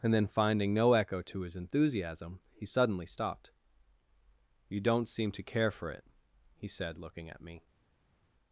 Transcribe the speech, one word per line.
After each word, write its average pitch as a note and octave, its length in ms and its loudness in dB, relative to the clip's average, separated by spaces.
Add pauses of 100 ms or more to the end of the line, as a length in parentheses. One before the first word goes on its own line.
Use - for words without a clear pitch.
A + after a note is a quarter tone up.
And A2+ 100 4
then, G#2+ 140 4
finding G#2+ 460 2
no A#2 200 6
echo G2 280 2
to F#2+ 200 -6
his F2 140 -6
enthusiasm, F2+ 840 -2 (160)
he - 100 -10
suddenly G#2 400 2
stopped. - 460 -6 (1160)
"You G2+ 120 -4
don't A#2 280 2
seem G#2+ 260 -2
to G2 100 -10
care A2 260 0
for E2+ 220 -6
it," - 120 -12 (540)
he G#2 100 -10
said, E2+ 300 -6
looking E2 320 -12
at - 120 -16
me. E2 200 -14 (920)